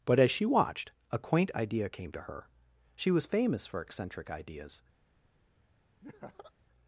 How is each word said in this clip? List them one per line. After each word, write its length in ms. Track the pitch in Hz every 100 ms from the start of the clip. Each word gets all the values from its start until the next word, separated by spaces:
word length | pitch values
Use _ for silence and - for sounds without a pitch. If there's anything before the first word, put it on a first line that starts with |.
But 140 | - 127
as 120 | 127
she 140 | -
watched, 460 | 214 254 - - - _ _
a 80 | 117
quaint 320 | - 160 185
idea 360 | - 113 113 101
came 220 | - 85
to 80 | 71
her. 260 | - 69 - _ _ _ _ -
She 140 | 185
was 160 | 175 -
famous 400 | 202 247 117 -
for 160 | 90
eccentric 480 | 80 - 95 - -
ideas. 520 | 78 78 76 73 - _ _ _ _ _ _ _ _ _ _ _ _ 233 427 - - - _ _ _